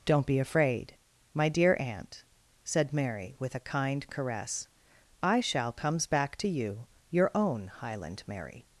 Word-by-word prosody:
"Don't 145 -3 +5
be 135 0 +3
afraid, 135 -3 +2 0.4
my 155 0 +3
dear 175 +3 +6
aunt," 110 -11 -7 0.4
said 150 -3 +1
Mary, 120 -6 -2
with 130 -1 -5
a - - -3
kind 135 +1 -2
caress; 125 -7 -4 0.5
"I 235 - +5
shall 140 - 0
comes 150 +5 0
back 140 -2 +1
to 210 - -1
you 120 - -3 0.2
your 180 +3 +4
own 185 - +1
'Highland 100 -3 -9
Mary.' 95 -4 -10
135 Hz, 150 wpm, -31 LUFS, 115-155 Hz, 0.5 s, dear